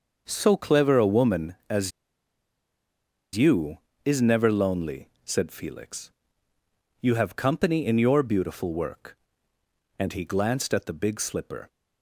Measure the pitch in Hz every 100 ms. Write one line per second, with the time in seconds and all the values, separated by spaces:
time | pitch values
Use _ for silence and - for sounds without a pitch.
0 | _ _ - - 214 196 - 147 143 131
1 | 104 104 127 87 82 - _ 107 95 _
2 | _ _ _ _ _ _ _ _ _ _
3 | _ _ _ 104 156 104 73 78 _ _
4 | 143 143 117 113 113 104 98 90 80 67
5 | - _ - - 80 - 78 60 58 -
6 | - _ _ _ _ _ _ _ _ _
7 | 123 117 101 - 131 135 180 160 113 113
8 | 120 143 127 101 87 - 90 82 78 -
9 | - _ _ _ _ _ _ _ _ -
10 | 95 95 85 95 107 131 - 101 - 78
11 | 107 107 - 90 - 60 - _ _ _